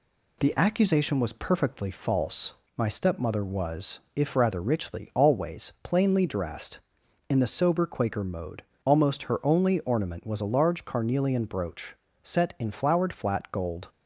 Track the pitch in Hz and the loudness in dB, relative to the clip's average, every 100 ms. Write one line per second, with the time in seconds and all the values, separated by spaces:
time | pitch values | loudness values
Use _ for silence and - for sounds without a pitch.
0 | _ _ _ _ 139 - 185 - 220 151 | _ _ _ _ 0 2 0 2 2 4
1 | 147 139 120 - - 180 131 - 98 - | 2 0 0 -4 -2 0 0 -2 -8 -4
2 | - 98 78 - - - _ - 110 - | -2 0 0 -2 -4 -8 _ -4 -2 0
3 | 185 185 120 107 98 98 85 82 98 - | 0 0 -2 -2 -2 -2 -4 -4 -6 -8
4 | _ - 147 135 117 95 95 160 - - | _ -4 0 2 2 2 -2 -2 -4 -10
5 | - - 147 110 87 87 - _ - 175 | -6 4 4 4 -4 -6 -10 _ -2 0
6 | 196 190 175 104 82 73 - - _ _ | 2 2 0 -2 -4 -6 -10 -12 _ _
7 | _ _ _ 135 127 - 180 170 170 - | _ _ _ 2 2 2 2 2 -2 0
8 | 117 107 98 85 82 - _ _ - 151 | -2 0 -4 -6 -8 -12 _ _ 4 4
9 | 143 143 - 117 139 165 185 190 - 117 | 4 0 -2 0 4 4 4 0 2 0
10 | 92 85 107 107 104 127 165 175 - 120 | 0 -4 -4 -2 0 2 2 0 -4 -2
11 | 113 135 139 127 107 98 85 - - - | 0 0 0 0 -2 -4 -4 -8 -16 -18
12 | _ _ - 170 175 - 113 - 139 175 | _ _ -2 0 0 -2 -6 -2 0 0
13 | 185 - 101 98 - 104 90 85 - _ | 0 -2 -2 -2 -4 -4 -4 -6 -12 _